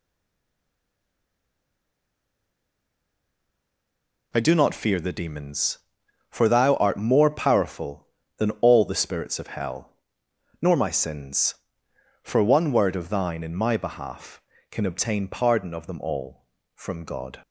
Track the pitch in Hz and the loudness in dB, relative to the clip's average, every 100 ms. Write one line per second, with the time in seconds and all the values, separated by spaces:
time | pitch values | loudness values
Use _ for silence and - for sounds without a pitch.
0 | _ _ _ _ _ _ _ _ _ _ | _ _ _ _ _ _ _ _ _ _
1 | _ _ _ _ _ _ _ _ _ _ | _ _ _ _ _ _ _ _ _ _
2 | _ _ _ _ _ _ _ _ _ _ | _ _ _ _ _ _ _ _ _ _
3 | _ _ _ _ _ _ _ _ _ _ | _ _ _ _ _ _ _ _ _ _
4 | _ _ _ 120 117 170 139 - 113 92 | _ _ _ 0 4 4 4 2 0 0
5 | 87 82 85 76 71 71 - - _ _ | -2 -6 -8 -8 -10 -6 -6 -6 _ _
6 | _ _ _ - 113 120 135 - 101 - | _ _ _ 0 4 4 4 2 2 0
7 | 110 131 151 151 139 113 85 - 76 71 | 2 4 4 2 2 2 2 -6 -10 -10
8 | _ _ _ _ 107 - 120 120 92 92 | _ _ _ _ -2 4 6 6 4 -2
9 | - 87 - - 78 - 69 65 - _ | -2 -4 -4 -8 -8 -8 -8 -8 -14 _
10 | _ _ _ _ _ _ 175 165 98 - | _ _ _ _ _ _ 2 4 2 0
11 | 82 76 69 67 - - _ _ _ _ | -4 -6 -6 -4 -4 -6 _ _ _ _
12 | _ _ - 120 104 143 165 117 98 90 | _ _ -2 2 4 4 4 2 2 0
13 | 85 101 90 82 82 87 113 113 85 - | -2 -2 -2 -4 -6 -2 -2 -2 -4 -8
14 | 69 - - - _ _ _ - 101 87 | -10 -10 -16 -20 _ _ _ -4 -4 -2
15 | 117 107 92 - 123 117 87 82 - 85 | -4 -2 -4 -2 0 0 -2 -8 -8 -8
16 | 80 71 65 - _ _ _ _ - 85 | -4 -4 -6 -16 _ _ _ _ -10 -8
17 | 82 69 65 - _ | -6 -8 -8 -14 _